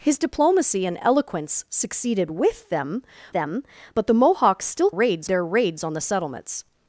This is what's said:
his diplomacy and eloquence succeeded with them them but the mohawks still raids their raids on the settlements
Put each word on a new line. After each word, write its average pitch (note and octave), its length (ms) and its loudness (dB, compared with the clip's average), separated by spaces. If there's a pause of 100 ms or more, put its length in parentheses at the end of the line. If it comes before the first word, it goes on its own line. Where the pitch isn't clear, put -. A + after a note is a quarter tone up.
his C#4+ 160 2
diplomacy D4+ 680 2
and F3 160 -4
eloquence G#3+ 640 0
succeeded G3 640 -2
with B3 400 -2
them D#3 320 -4 (320)
them F3 300 -4 (320)
but G#3+ 140 0
the A#3 60 4
mohawks A#3+ 520 4
still F#4+ 240 0
raids F#3 400 -2
their F#3 160 0
raids E3+ 400 -2
on D#3+ 80 -4
the D#3 80 -4
settlements D3+ 640 -6 (240)